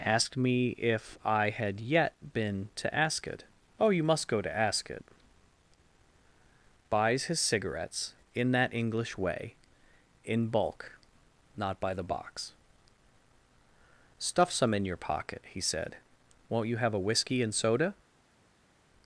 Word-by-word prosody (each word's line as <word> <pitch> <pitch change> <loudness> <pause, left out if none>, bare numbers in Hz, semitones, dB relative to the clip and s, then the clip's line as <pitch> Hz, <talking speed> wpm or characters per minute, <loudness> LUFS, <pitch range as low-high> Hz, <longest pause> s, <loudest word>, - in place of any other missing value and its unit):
Asked 115 +4 +3
me 125 -1 +2
if 115 -1 0
I 105 -1 +3
had 105 -4 -2
yet 155 +9 +3 0.2
been 105 -3 -3
to - - -3
Ascot. 155 +1 0 0.4
"Oh, 220 - +7
you 185 -5 +4
must 160 0 +2
go 105 - +1
to 95 - -5
Ascot." 110 -3 0 1.9
Buys 110 +4 +3
his 165 -2 +1
cigarettes, - - 0 0.2
in 125 +2 +1
that 125 0 +4
English 115 0 -2
way, - - -4 0.7
in 115 +1 0
bulk, 110 -3 -2 0.6
not 95 -2 -4
by 95 - -1
the 95 0 -6
box. 85 - -7 1.6
"Stuff 180 0 +3
some 125 -5 +3
in 100 -1 +1
your 90 -3 -4
pocket," - - -5
he - - -10
said. - - -1 0.5
"Won't 115 -1 -1
you 120 - -1
have 115 -1 +1
a 100 -3 -1
whiskey 125 +3 +3
and 110 -2 -2
soda?" 115 - +2
115 Hz, 130 wpm, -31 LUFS, 105-125 Hz, 1.9 s, Oh